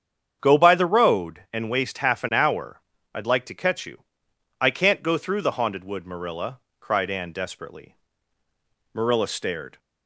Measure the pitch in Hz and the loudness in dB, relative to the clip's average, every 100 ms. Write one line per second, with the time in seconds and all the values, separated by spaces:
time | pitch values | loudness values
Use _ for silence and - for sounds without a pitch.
0 | _ _ _ _ 139 147 170 180 180 214 | _ _ _ _ 4 8 8 6 4 4
1 | 220 104 85 82 - 113 113 127 127 - | 4 2 -2 -12 -10 -8 -4 -4 -4 -2
2 | 135 120 120 113 147 95 62 - _ _ | -2 -2 0 2 2 0 -8 -18 _ _
3 | _ - 107 127 123 - 180 180 - 60 | _ -10 -2 -2 -2 -4 -4 -4 -12 -18
4 | _ _ _ _ _ _ 131 - 190 202 | _ _ _ _ _ _ 0 2 0 2
5 | 156 160 - 202 147 - 113 95 92 98 | -2 -4 -4 -2 -2 -2 -4 -4 -8 -10
6 | 87 87 87 82 104 131 _ _ - 104 | -8 -10 -8 -6 -8 -8 _ _ -2 -2
7 | 92 98 90 82 92 - 73 76 - _ | 0 -6 -6 -6 -8 -8 -16 -16 -20 _
8 | _ _ _ _ _ _ _ _ _ 110 | _ _ _ _ _ _ _ _ _ -4
9 | 117 117 101 - 98 82 67 - _ _ | 0 0 0 -4 -6 -6 -12 -20 _ _